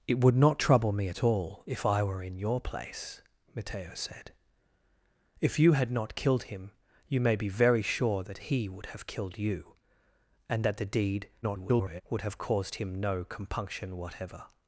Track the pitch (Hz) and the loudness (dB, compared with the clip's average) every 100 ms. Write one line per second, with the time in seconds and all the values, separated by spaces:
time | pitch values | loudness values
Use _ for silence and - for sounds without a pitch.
0 | - 123 127 123 147 147 - 127 110 101 | 0 6 6 8 6 4 4 6 6 0
1 | 95 85 120 107 82 98 - 127 110 104 | -2 0 2 2 -2 -8 -8 -2 2 2
2 | 101 95 92 92 104 123 - 62 60 - | 0 -2 -6 -4 -2 -2 -4 -8 -10 -12
3 | - - _ _ _ 127 107 101 87 - | -14 -16 _ _ _ -10 -8 -8 -10 -10
4 | - - - _ _ _ _ _ _ _ | -10 -12 -18 _ _ _ _ _ _ _
5 | _ _ _ _ 147 - 160 143 120 123 | _ _ _ _ -2 6 6 6 2 -2
6 | 110 - 139 127 - 98 95 _ _ _ | -4 -2 2 2 -2 -12 -12 _ _ _
7 | _ 131 120 107 104 98 123 120 101 - | _ 0 2 2 0 4 6 6 0 0
8 | 120 98 92 - - 135 101 95 - - | 0 0 -4 -12 -4 -2 -2 -8 -12 -12
9 | - - 98 90 107 87 - _ _ _ | -10 -6 -6 -2 -2 -2 -6 _ _ _
10 | _ _ _ _ - 113 107 101 104 113 | _ _ _ _ -4 0 0 0 0 2
11 | 101 101 - _ 110 98 95 120 95 87 | 2 0 -6 _ -4 -4 2 2 2 -8
12 | - 110 107 - - 104 95 - 98 95 | -6 -4 -4 -6 -2 0 0 -6 -6 -2
13 | 101 92 87 - 98 - 98 - 95 90 | -2 -2 -4 -10 -6 -6 -6 -8 -8 -8
14 | 87 - 92 90 - _ | -10 -10 -12 -12 -18 _